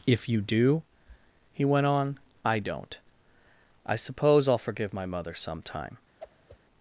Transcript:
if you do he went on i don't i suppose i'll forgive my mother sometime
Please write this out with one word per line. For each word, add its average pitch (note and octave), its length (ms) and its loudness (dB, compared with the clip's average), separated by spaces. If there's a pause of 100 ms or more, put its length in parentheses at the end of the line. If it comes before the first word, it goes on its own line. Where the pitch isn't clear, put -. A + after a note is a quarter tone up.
if A#2+ 200 2
you A2+ 140 0
do A#2+ 400 2 (680)
he - 120 -4
went C#3+ 220 2
on C#3 320 0 (280)
i A2+ 120 2
don't F2 400 -6 (880)
i G#2+ 120 0
suppose D3 500 4
i'll B2 100 4
forgive G#2+ 360 -6
my F#2+ 120 -6
mother F2 300 -6
sometime D#2 640 -8 (800)